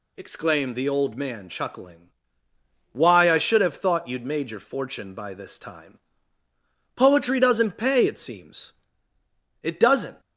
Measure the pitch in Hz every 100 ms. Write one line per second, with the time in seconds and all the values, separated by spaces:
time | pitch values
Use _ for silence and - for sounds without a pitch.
0 | _ - 190 - 165 151 135 120 139 139
1 | 135 113 139 113 92 - 110 - 90 82
2 | 87 _ _ _ _ _ _ _ _ 123
3 | 170 175 175 160 - 220 180 - 185 170
4 | 123 127 120 151 127 107 - 135 135 -
5 | 98 95 104 95 92 - - 87 85 110
6 | _ _ _ _ _ _ _ _ _ -
7 | 269 285 226 262 254 220 220 - 240 269
8 | 180 104 - 101 82 - - _ _ _
9 | _ _ _ _ _ _ 156 - 233 269
10 | 139 - _